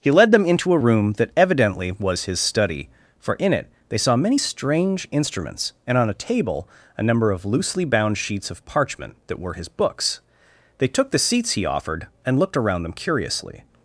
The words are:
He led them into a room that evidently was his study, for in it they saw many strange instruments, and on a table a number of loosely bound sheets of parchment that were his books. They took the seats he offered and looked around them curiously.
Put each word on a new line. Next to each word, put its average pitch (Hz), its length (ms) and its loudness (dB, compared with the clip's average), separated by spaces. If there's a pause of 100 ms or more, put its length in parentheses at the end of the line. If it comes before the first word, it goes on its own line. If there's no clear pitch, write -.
He - 80 2
led 202 220 8
them 208 160 6
into 175 260 2
a 165 60 4
room 113 380 4
that - 220 0
evidently 107 560 2
was 92 340 -2
his 92 140 -4
study, 85 500 -2 (300)
for - 160 -4
in 180 160 0
it 107 160 -2 (220)
they 117 80 -4
saw 120 180 2
many 214 220 2
strange 175 760 -2
instruments, - 640 -4 (160)
and 123 80 0
on 117 140 2
a 98 40 -4
table 120 540 -4 (300)
a 107 60 -2
number 113 280 2
of 92 140 -4
loosely 170 400 -2
bound 107 320 2
sheets - 320 -6
of - 160 -14
parchment - 500 -4 (120)
that - 120 -6
were 87 140 -8
his 87 160 -10
books. - 500 -4 (600)
They 135 80 2
took 269 240 0
the 160 60 0
seats 240 340 0
he 98 120 -2
offered 78 440 -4 (180)
and 131 120 0
looked 175 200 0
around 95 260 0
them 85 80 -6
curiously. - 720 -6 (200)